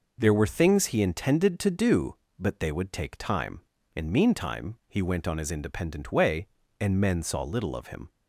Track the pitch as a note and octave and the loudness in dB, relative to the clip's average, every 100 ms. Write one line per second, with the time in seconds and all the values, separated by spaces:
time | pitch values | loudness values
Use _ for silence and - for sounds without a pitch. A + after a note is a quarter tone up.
0 | _ - A2 G#2 G#2+ - F3 G3+ - A2 | _ 2 4 6 4 4 4 6 2 2
1 | F#2+ E2+ - D#3 G3 F3 G3+ F3 A#3+ A#2+ | 2 0 2 4 2 2 -2 0 2 2
2 | C2 - _ - G2 - D#2+ D2+ G2 - | 0 -10 _ -4 -4 -2 -4 -2 -4 -6
3 | D2 - - F#2+ G#1 G1+ _ _ _ - | -8 -8 -4 -4 -4 -10 _ _ _ -8
4 | D#2+ A2 A#3 G#3 C#2+ A1+ C2+ A2+ _ G2+ | 0 2 4 2 -4 -8 -10 -12 _ -2
5 | F2+ F2+ F2+ D#2 D#2 D#2+ C#2+ - E2+ D2+ | 0 -2 -2 -4 -4 -6 -6 -6 -6 -8
6 | - D3+ D#3+ D#2+ - _ _ _ G2+ F#2+ | -4 0 0 0 -8 _ _ _ 0 2
7 | G2+ F2 D#2+ C#2+ C2 A2+ F#2 A#1+ - - | 2 0 -2 -6 -4 -4 -4 -8 -10 -14
8 | - _ | -14 _